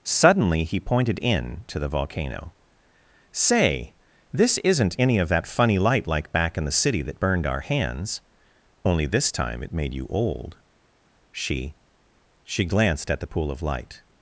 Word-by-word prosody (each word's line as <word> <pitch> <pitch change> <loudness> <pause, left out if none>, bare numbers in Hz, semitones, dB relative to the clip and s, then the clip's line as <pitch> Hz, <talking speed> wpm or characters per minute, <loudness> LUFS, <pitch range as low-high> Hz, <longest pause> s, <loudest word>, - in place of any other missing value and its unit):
Suddenly 80 -1 +5
he 90 +4 -3
pointed 125 0 0
in 90 - -1
to - - -6
the 75 - -3
volcano. 70 -1 -6 0.8
"Say, 65 -3 +3 0.4
this 230 +3 +4
isn't 140 - +2
any 125 -4 +4
of 90 -3 0
that 85 -1 +2
funny 115 -5 +3
light 95 - +2
like 80 -2 -3
back 85 0 0
in 80 - -2
the 70 - -4
city - - +3
that - - -10
burned 95 -3 +1
our 65 -2 -2
hands, 110 - -3 0.6
only 85 -4 +2
this 70 - +2
time - - -4
it - - -11
made 75 -6 -4
you 65 -1 -8
old?" - - -3 0.7
She 65 +4 -4 0.7
She 100 - -1
glanced 95 -3 +1
at - - -1
the - - -8
pool 75 -3 -3
of 70 - -11
light. 70 -6 -7
80 Hz, 165 wpm, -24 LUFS, 70-100 Hz, 0.8 s, Suddenly